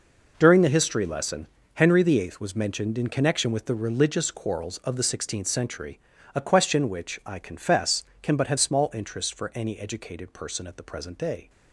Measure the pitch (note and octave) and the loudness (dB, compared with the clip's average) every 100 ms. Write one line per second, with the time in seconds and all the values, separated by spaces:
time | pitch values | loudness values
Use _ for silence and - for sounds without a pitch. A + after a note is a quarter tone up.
0 | _ _ _ _ D#3 F3+ E3+ D#3 - A#2 | _ _ _ _ 8 8 6 4 0 -2
1 | F2+ D2+ - D#2 - _ _ - E3 F3 | -4 -4 -6 -8 -12 _ _ 4 6 6
2 | F3 B2+ F2+ - G#2 G2+ G#2 - G#2+ A2+ | 6 2 0 -8 -6 -2 -4 -2 -4 -2
3 | A#2+ - D3 - A#2+ A2 - A2+ A2+ A#2 | -2 2 0 2 -2 -2 -2 -4 -2 2
4 | D3+ E3+ D#3 - G#2+ E2+ E2 - - B2+ | 2 2 -4 -6 -6 -4 -6 -6 -6 -2
5 | - A#2 - G#2+ F#2 - A#2+ - D2 C#2 | -4 -4 -6 -6 -4 -4 -4 -6 -12 -14
6 | _ _ - C#3 - F#3 - D3+ C3 F2+ | _ _ -8 -8 4 4 4 0 0 -4
7 | E2 - - F#2+ - E2+ - D3+ F2 - | -8 -12 -12 -12 -12 -8 0 2 2 -4
8 | - _ - C#3+ C3 C#3 - C#3 D3 A2 | -6 _ -2 0 0 0 0 0 0 -4
9 | G2+ F#2+ - - G#2+ B2 A2+ G2+ G#2 A2+ | -10 -8 -8 -8 -8 -6 -6 -6 -10 -10
10 | - F2 F2+ - D#2 - F2+ - - D#2 | -12 -14 -14 -12 -10 -10 -12 -14 -12 -12
11 | E2+ F2 E3 E2 - _ _ | -12 -8 -6 -6 -12 _ _